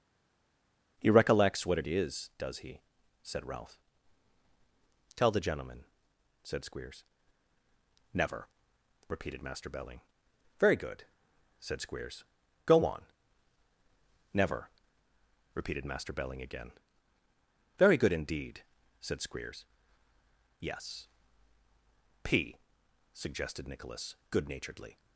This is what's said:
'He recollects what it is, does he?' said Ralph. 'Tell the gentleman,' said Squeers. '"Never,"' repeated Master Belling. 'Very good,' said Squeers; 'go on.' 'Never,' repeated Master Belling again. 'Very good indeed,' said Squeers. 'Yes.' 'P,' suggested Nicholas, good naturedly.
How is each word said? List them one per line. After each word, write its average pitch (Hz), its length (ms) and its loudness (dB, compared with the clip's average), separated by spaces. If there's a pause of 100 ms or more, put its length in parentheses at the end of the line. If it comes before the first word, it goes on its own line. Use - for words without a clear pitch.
(1000)
'He 107 100 6
recollects 104 560 8
what 85 140 2
it 69 80 -4
is, 80 500 -2
does 67 220 -8
he?' - 220 -14 (400)
said - 260 -8
Ralph. 60 320 -10 (1400)
'Tell 117 160 4
the 104 100 0
gentleman,' 65 440 -6 (580)
said - 220 -8
Squeers. - 380 -14 (1080)
'"Never,"' 69 360 -2 (580)
repeated - 360 -8
Master 65 260 -10
Belling. 62 320 -10 (580)
'Very 202 160 6
good,' - 300 -10 (540)
said - 220 -6
Squeers; - 440 -10 (400)
'go 160 200 6
on.' - 200 -6 (1300)
'Never,' 73 380 0 (840)
repeated 71 300 -4
Master 69 280 -8
Belling 65 280 -6
again. 62 300 -12 (1080)
'Very 185 200 8
good 104 160 6
indeed,' 76 500 -4 (380)
said - 200 -6
Squeers. - 440 -10 (960)
'Yes.' - 500 -10 (1120)
'P,' 80 340 0 (560)
suggested 69 540 -8
Nicholas, 64 480 -12 (160)
good 76 180 0
naturedly. - 480 -12 (180)